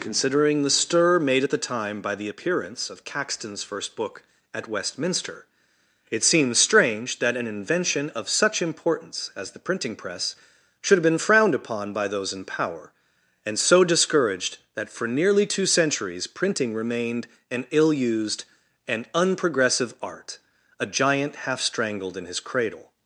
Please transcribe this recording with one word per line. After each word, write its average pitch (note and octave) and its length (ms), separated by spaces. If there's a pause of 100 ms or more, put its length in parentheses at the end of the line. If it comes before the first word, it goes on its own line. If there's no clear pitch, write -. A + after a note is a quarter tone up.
Considering C#3+ 600
the C#3 60
stir E3+ 500
made C3 240
at C#3 80
the D3+ 80
time G#2+ 440
by G2+ 140
the G#2 140
appearance G#2+ 640
of - 120
Caxton's A2+ 600
first - 340
book G#2+ 260 (300)
at A2 160
Westminster, A2 800 (640)
it A2 120
seems C3+ 360
strange B2+ 600
that A#2+ 160
an A#2+ 120
invention C#3+ 640
of - 180
such - 320
importance D#3+ 760
as F#2+ 180
the - 60
printing C3+ 360
press - 400 (480)
should F#3+ 160
have D#3+ 40
been D#3+ 140
frowned G#3+ 380
upon G2+ 400
by G#2 120
those G2 240
in F#2+ 140
power, F2+ 480 (540)
and G#2+ 120
so F#3 240
discouraged B2 760 (160)
that G#2+ 180
for A#2+ 140
nearly G3 400
two G3 180
centuries A2+ 640
printing A2 480
remained A#2 520 (240)
an B2+ 200
ill D#3 220
used A2+ 520 (420)
and A#2+ 280
unprogressive D#3+ 880
art, - 340 (420)
a B2 60
giant C#3 500 (120)
half C3 140
strangled G2 580
in F2 80
his F2 120
cradle. G#2+ 520 (140)